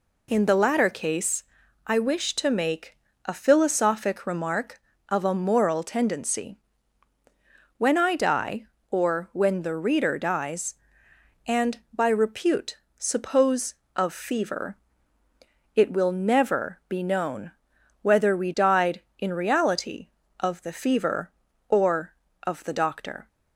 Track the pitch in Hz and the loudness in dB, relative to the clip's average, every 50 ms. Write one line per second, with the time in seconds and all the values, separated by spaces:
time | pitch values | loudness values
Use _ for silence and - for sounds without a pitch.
0 | _ _ _ _ _ - 226 214 208 202 196 190 202 247 294 311 233 185 - - | _ _ _ _ _ -2 0 2 4 4 4 4 4 2 2 2 2 0 0 -4
1 | - 160 160 170 - - - - _ _ _ _ _ _ _ _ _ - 226 226 | -4 -4 -4 -2 -2 -4 -4 -6 _ _ _ _ _ _ _ _ _ -2 0 0
2 | 226 254 302 349 - - - - - 285 247 190 165 160 160 160 - - _ _ | 0 0 -2 -2 -4 -6 -6 -2 -2 0 0 0 0 -2 -4 -6 -8 -20 _ _
3 | _ _ _ _ _ - 180 - - 262 285 311 320 302 - - 220 214 220 220 | _ _ _ _ _ -10 -10 -2 4 4 6 6 6 2 0 2 2 2 0 0
4 | - 202 190 - - 190 180 170 165 165 165 196 247 - - _ _ _ _ _ | -4 -4 -4 -4 -6 -6 -6 -4 -4 -2 -4 -4 -6 -8 -16 _ _ _ _ _
5 | _ - 196 202 180 190 185 190 180 190 220 240 214 170 160 160 160 - - 233 | _ -4 -4 0 0 0 -2 0 0 0 2 2 2 2 0 -2 -6 -4 -2 -2
6 | 240 214 180 143 135 - - - - - 196 _ _ _ _ _ _ _ _ _ | -2 -2 -2 -4 -6 -6 -6 -6 -8 -12 -18 _ _ _ _ _ _ _ _ _
7 | _ _ _ _ _ _ _ _ _ _ _ - _ _ _ _ 220 262 302 339 | _ _ _ _ _ _ _ _ _ _ _ -20 _ _ _ _ 2 2 4 4
8 | 349 370 359 302 - 175 151 123 - - 202 226 220 _ _ _ _ _ - 185 | 2 0 0 0 0 0 0 0 -2 -6 -8 -10 -12 _ _ _ _ _ 0 0
9 | 175 170 165 165 180 - _ 175 196 196 190 185 165 165 160 160 165 220 302 311 | 2 2 0 -2 -6 -8 _ 0 2 2 2 0 -4 -4 -6 -2 -2 0 0 2
10 | 247 160 147 143 165 170 185 160 143 143 160 175 - - - _ _ _ _ _ | 2 0 -2 -2 -4 -4 -2 -2 -4 -6 -8 -8 -10 -10 -12 _ _ _ _ _
11 | _ _ _ _ _ _ _ _ _ - 233 240 240 240 226 - _ _ - - | _ _ _ _ _ _ _ _ _ -2 -2 0 0 -2 -4 -6 _ _ -2 0
12 | 233 233 226 214 220 220 220 - - 349 302 - - - - _ _ _ _ _ | 2 2 4 2 2 0 -2 -2 0 0 0 0 -4 -10 -18 _ _ _ _ _
13 | - - - 233 - - - 262 269 262 254 247 - - - _ _ _ _ - | -8 -4 -4 -4 -6 2 4 4 4 4 2 -2 -4 -10 -12 _ _ _ _ -2
14 | 185 170 - - - - 254 226 202 - - - - - 202 _ _ _ _ _ | -2 -2 -4 -10 -8 -6 -4 -4 -4 -4 -6 -8 -8 -10 -10 _ _ _ _ _
15 | _ _ _ _ _ _ _ _ - _ _ _ _ _ _ 226 208 - 180 190 | _ _ _ _ _ _ _ _ -20 _ _ _ _ _ _ 2 2 4 2 0
16 | 185 180 185 185 190 208 240 269 269 - 175 131 78 - 180 _ _ _ 190 180 | 0 0 0 0 0 2 4 2 2 2 0 -4 -4 -6 -10 _ _ _ -6 -4
17 | 180 180 190 190 175 151 123 107 104 170 _ _ _ _ _ _ _ _ _ _ | -2 -2 -2 -2 -2 -4 -6 -8 -12 -14 _ _ _ _ _ _ _ _ _ _
18 | - 202 208 208 208 202 196 180 185 180 170 - 196 190 190 185 180 175 175 185 | 4 4 4 6 6 2 2 0 -2 -4 0 2 4 4 4 4 2 2 -2 -6
19 | _ _ _ _ 202 190 175 175 175 202 269 330 339 226 180 - - - - - | _ _ _ _ -6 -6 -4 -4 -2 0 2 2 2 0 0 -2 -6 -10 -14 -14
20 | 180 _ _ _ _ _ _ - - 185 175 - _ 170 175 - - 254 262 233 | -16 _ _ _ _ _ _ -4 -4 -4 -4 -4 _ -12 -12 -4 -2 0 0 2
21 | 185 170 - - 175 - _ _ _ _ _ _ _ _ 214 202 196 180 170 160 | 0 -2 -2 -4 -6 -10 _ _ _ _ _ _ _ _ 2 4 4 4 2 0
22 | 170 - _ _ _ _ _ _ - 185 165 - - - 151 175 160 156 - - | -4 -10 _ _ _ _ _ _ -8 -8 -8 -6 -8 -8 -2 -2 -2 -2 -2 -8
23 | - - - - - _ _ _ _ _ _ | -14 -12 -14 -14 -16 _ _ _ _ _ _